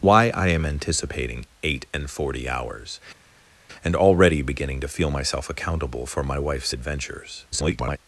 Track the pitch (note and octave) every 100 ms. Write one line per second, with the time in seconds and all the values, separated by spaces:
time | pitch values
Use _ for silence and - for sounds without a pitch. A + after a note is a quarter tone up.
0 | G2 G#2+ A#2 - F#2 E2 D#2+ C#2+ - D#2+
1 | - - B1 A#1+ - _ D#2+ C2 - C#2+
2 | C#2+ - C#2+ B1+ B1+ B1 A#1 - - -
3 | - - _ _ _ _ - - - F2
4 | F#2+ F2+ F2+ D#2 C2+ C#2 C#2 C2+ C#2+ -
5 | D#2 C#2 C2+ C2+ - - - E2 C#2+ B1
6 | - - C#2 C#2 D2 C#2 - C2 B1+ D2
7 | - - - - - - D2+ - - D2+